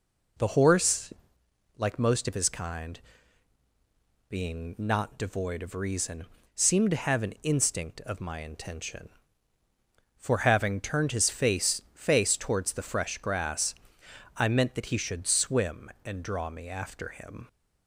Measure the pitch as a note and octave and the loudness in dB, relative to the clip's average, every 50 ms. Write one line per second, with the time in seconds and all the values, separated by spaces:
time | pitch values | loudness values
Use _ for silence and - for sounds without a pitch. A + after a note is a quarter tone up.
0 | _ _ _ _ _ _ _ _ A2+ G#2+ - C3+ C3+ D#3 E3+ F#3 - - - - | _ _ _ _ _ _ _ _ -2 2 6 6 8 8 8 6 6 2 0 0
1 | - - - - _ _ _ _ _ _ _ _ _ _ _ - G#2+ G#2 - - | -4 -12 -18 -20 _ _ _ _ _ _ _ _ _ _ _ -2 -2 0 2 4
2 | A#2+ A#2 B2 - - - - G2 F2+ - - - F#2 E2+ E2+ E2 D#2+ E2 E2+ - | 4 4 4 4 0 -4 -2 0 0 0 -2 -2 -6 -6 -6 -6 -8 -8 -10 -12
3 | - - - - _ _ _ _ _ _ _ _ _ _ _ _ _ _ _ _ | -16 -20 -20 -20 _ _ _ _ _ _ _ _ _ _ _ _ _ _ _ _
4 | _ _ _ _ _ _ G#2+ F#2 F2+ E2+ E2 E2 E2 E2+ - - G#2+ G#2 A2 G#2+ | _ _ _ _ _ _ -6 -4 -4 -4 -4 -6 -8 -8 -6 -6 -2 0 0 0
5 | G2+ - - - G#2+ F#2 - G2 F#2 F2+ F2 E2 F2 E2+ - F#2 G2 G2 F#2+ F2+ | 0 -4 -6 -8 -8 -4 -2 -4 -2 -2 -4 -6 -8 -8 -6 -4 -4 -2 -2 -2
6 | - - E2 E2 F#2 - - - _ _ _ - - - F3 F#3+ A3 G#3 E3+ C#3 | -4 -6 -6 -10 -12 -16 -18 -20 _ _ _ 0 2 4 4 4 4 4 2 0
7 | - C#3+ C3+ B2 A2 G2 - - - D3+ D3 C#3 - - - - E2 D#2+ - - | 2 0 0 2 0 -4 -6 -4 -2 0 2 2 2 2 0 -4 -8 -6 -10 -12
8 | - - G#2 - F#2 E2+ D#2+ D#2+ D#2 D#2+ D2+ - - G2 E2 D#2+ - - - - | -8 -8 -6 -6 -6 -6 -6 -8 -8 -10 -10 -10 -10 -10 -10 -8 -10 -10 -10 -12
9 | - - _ _ _ _ _ _ _ _ _ _ _ _ _ _ _ _ _ _ | -16 -18 _ _ _ _ _ _ _ _ _ _ _ _ _ _ _ _ _ _
10 | _ _ _ _ - - B2 G#2+ - C3 A2+ G#2+ G#2 G2+ G2 G2 - - - D3+ | _ _ _ _ 0 2 2 4 6 6 6 6 4 0 -2 -2 -4 -2 0 0
11 | D3+ C#3+ - A2+ - - - - C#3 A#2 G2 E2+ - - - - _ - _ - | 0 2 2 2 2 0 2 2 2 2 4 4 2 0 0 -2 _ -16 _ -4
12 | - - D#3 A#2+ G2 - - - - - A#2 F#2+ F#2 - - - - - - G#2 | 2 4 4 4 6 4 0 0 0 0 0 0 0 -2 -6 -6 -8 -4 -2 -2
13 | F2 - - - - G#2 G2 F#2 E2 D2+ D2+ - - - - - - - _ _ | -2 -2 -6 -6 -4 -2 -2 0 -2 -2 -2 -2 -2 -4 -4 -8 -20 -20 _ _
14 | - - - - - - _ - A2+ A2+ A#2+ B2+ B2+ B2 - - - - B2+ A2 | -20 -20 -20 -20 -20 -18 _ 0 2 4 4 4 2 2 -2 -8 -4 -2 -2 -2
15 | - - F#2+ F2 F#2 - - - - - C3 B2 G2 E2+ D2 - F#2+ - - _ | -2 -4 -6 -4 0 0 2 2 2 2 2 0 0 0 -4 -10 -16 -18 -20 _
16 | _ A2+ G2+ F#2 F2 G#2+ G2+ F2 E2 E2 E2 D#2+ D#2+ F2 F#2 F#2+ F#2+ - - - | _ -8 -8 -8 -6 -4 -4 -2 -4 -4 -6 -10 -10 -8 -6 -6 -8 -8 -8 -10
17 | - - - - - - - - A#2+ - _ _ _ _ _ _ _ | -12 -12 -10 -14 -14 -14 -14 -14 -16 -18 _ _ _ _ _ _ _